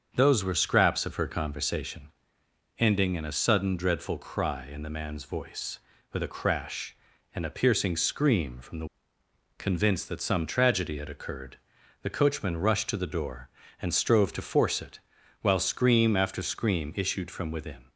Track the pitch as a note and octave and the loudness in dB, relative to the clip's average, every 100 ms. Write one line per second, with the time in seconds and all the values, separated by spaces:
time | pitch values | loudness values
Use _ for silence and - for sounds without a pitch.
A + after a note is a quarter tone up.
0 | _ - C#3 A#2+ F#2+ F2+ - A2+ F#2 - | _ 2 4 4 0 -2 2 6 6 4
1 | F2+ - D#2 - D2+ C#2+ - E2 C#2+ - | -6 -2 -2 -2 -4 -4 -4 -4 -4 -12
2 | D2 _ _ _ _ _ _ - A2+ G2 | -16 _ _ _ _ _ _ 0 2 4
3 | F#2+ F2 D#2 - - G#2 G2 F2+ F#2 E2+ | 2 0 -4 -2 2 2 2 0 0 0
4 | - D#2+ - - E2 C#2 C2 D2 D2+ D#2 | -2 -6 -4 -2 -2 -2 -8 -8 -6 -6
5 | D#2 D2+ - E2+ - - - - _ _ | -6 -8 -6 -8 -8 -12 -12 -12 _ _
6 | _ F#2 D#2 - G2+ D#2 D2 - - _ | _ -4 -4 -2 0 0 -4 -10 -12 _
7 | _ _ _ - E2 - B2+ A2 G2 E2+ | _ _ _ -6 -6 2 2 4 0 0
8 | - - D3 G#2 C#2+ B1 - D#2+ D#2+ _ | -4 0 2 2 0 -8 -10 -8 -8 _
9 | _ _ _ _ _ _ - F2 G#2+ F#2 | _ _ _ _ _ _ -2 2 2 0
10 | - E2+ - F#2 D#2+ - B2+ A2+ D#2+ D2 | -4 -8 0 0 0 2 2 2 -4 -6
11 | D2 D2 - C#2 C2+ - _ _ _ _ | -8 -8 -8 -8 -10 -16 _ _ _ _
12 | - - D3 - G2 E2 G2+ G#2 - F#2+ | -8 2 2 2 -2 2 2 2 -2 -4
13 | F2 E2 C#2+ B1+ C2+ _ - _ F2+ - | -2 -2 -4 -8 -16 _ -20 _ -4 -2
14 | - A2+ G2 - - D3 G#2+ - - - | 4 4 4 0 0 2 2 -2 -8 -16
15 | _ _ _ _ G#2 F#2 - - B2 A#2 | _ _ _ _ 2 2 0 2 4 6
16 | A2+ G2 F#2+ - F2+ - A2+ F2 D2 - | 6 4 2 0 -6 -2 0 0 -2 -4
17 | F#2 - F2 - E2 D#2+ D#2 C2+ - | -4 -4 -6 -6 -4 -4 -6 -12 -18